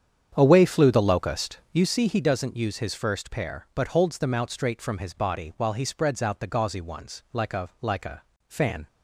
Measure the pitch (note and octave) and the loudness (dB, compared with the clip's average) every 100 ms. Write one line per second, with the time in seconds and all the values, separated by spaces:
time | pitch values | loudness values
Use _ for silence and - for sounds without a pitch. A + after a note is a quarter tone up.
0 | _ _ _ - C3+ F3+ F3+ - C#3 A2+ | _ _ _ 4 8 8 8 6 6 6
1 | G2+ F2+ D2+ - - - _ E3 F#3 - | 4 2 0 -6 -8 -12 _ 0 0 2
2 | A#3 G#3 D3+ C3 C3 A#2+ A2 - G#2 - | 0 2 0 0 -4 -4 -6 -4 -8 -4
3 | A2+ G2+ - - D#2+ C#2 _ - B2+ E3 | -4 -4 -6 -8 -8 -10 _ -6 0 0
4 | F3+ - C3+ B2 A#2+ - B2+ A#2 - G2 | 0 -2 -4 -2 -4 -4 -6 -4 -8 -6
5 | F#2 - G2+ E2+ D#2+ - A2+ G#2 C3+ - | -8 -4 -4 -4 -10 -4 -4 -2 -8 -2
6 | D3+ B2+ A2 G2+ G2+ A#2+ A2 G2 E2+ D#2 | -4 -2 -4 -4 -4 -2 -2 -4 -10 -12
7 | F2 - _ A#2+ A2 F#2+ F2+ _ A#2 G2 | -14 -18 _ -6 -4 -6 -8 _ -6 -4
8 | F#2 - _ _ _ - C3+ D#2+ D#2 _ | -6 -14 _ _ _ -4 -2 -2 -14 _